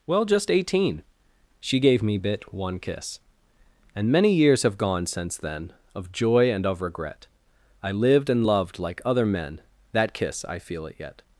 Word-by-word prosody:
Well, 200 +7 +2
just 205 -1 +1
eighteen, 185 - +1 0.6
She 130 - 0
gave 130 -3 +5
me 105 -2 0
bit 100 +1 -5
one 95 -1 -6
kiss... - - -9 0.8
And 105 +5 0
many 200 +5 +6
years 150 -6 +5
have 115 -5 +1
gone 95 -4 -2
since 85 -1 -5
then 80 +3 -9 0.2
Of 90 -2 -12
joy 120 +4 +4
and 95 -2 -3
of 95 -2 -2
regret; 90 -2 -8 0.5
I 100 - -5
lived 135 +7 +3
and 120 -3 +2
loved 100 -4 +1
like 85 0 -7
other 125 -2 +2
men, 80 -7 -4 0.3
That - - +2
kiss, - - -5
I - - -8
feel 80 -2 -10
it - - -14
yet! - - -14
105 Hz, 180 wpm, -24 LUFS, 90-130 Hz, 0.8 s, many